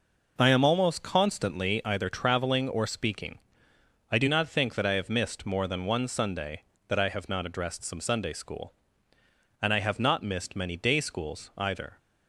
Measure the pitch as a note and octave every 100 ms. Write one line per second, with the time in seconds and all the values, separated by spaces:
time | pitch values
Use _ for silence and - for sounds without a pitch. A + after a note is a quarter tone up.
0 | _ _ _ - B2+ C3 C#3 F3 F#3 -
1 | - F#3 G3+ - G#2 E2 F#2 G#2+ A2 G2+
2 | F#2+ - B2 B2 C3 C3 C3 A2 G#2+ -
3 | A2+ G2+ E2 - _ _ _ _ _ _
4 | _ A2+ C3+ D#3 D#3+ - B2 - G2+ G2
5 | F#2+ A2+ G#2+ - G#2 F#2+ F#2 F#2 F#2 A#2
6 | B2+ - G#2+ E2+ D2+ D2+ _ _ _ G2+
7 | G2 G2+ F2 F#2+ F2 F#2 F2 - - E2+
8 | - A#2 F2+ D2+ - - - _ _ _
9 | _ _ _ _ _ _ G#2 G#2+ G2+ G2+
10 | B2+ D#3+ G#2+ F2+ - G2 F2+ E2+ A#2+ D3+
11 | - - D2+ - - - G2 F2+ D#2+ -
12 | _ _